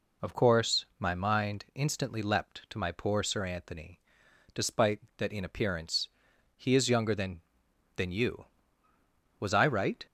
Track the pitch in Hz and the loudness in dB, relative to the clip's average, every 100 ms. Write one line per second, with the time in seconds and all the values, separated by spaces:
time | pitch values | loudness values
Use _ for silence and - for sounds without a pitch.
0 | _ _ 92 - 123 117 110 - - _ | _ _ -10 4 6 6 4 -2 -4 _
1 | 92 90 98 107 104 101 - - 147 - | -4 -2 0 0 0 -6 -10 -4 -4 -2
2 | 123 110 104 101 - - - 113 87 - | -4 -4 0 0 -2 -18 -12 -6 -4 -2
3 | 107 104 98 107 92 90 - 80 80 85 | -2 0 -2 -4 -4 -6 -10 -14 -14 -20
4 | _ _ _ _ - - - - 110 107 | _ _ _ _ -12 -4 -2 4 2 2
5 | - - 104 104 92 - 107 85 82 - | -8 -6 -6 -4 -8 -2 -2 -2 -4 -4
6 | - _ _ _ _ _ - 135 120 120 | -6 _ _ _ _ _ 2 2 4 2
7 | 110 104 95 85 _ _ _ _ _ - | 2 -2 -2 -6 _ _ _ _ _ -4
8 | 90 90 117 - - _ _ _ _ _ | -2 0 0 -2 -18 _ _ _ _ _
9 | _ _ _ _ 104 101 135 107 120 240 | _ _ _ _ 0 4 4 4 -2 -4
10 | - | -12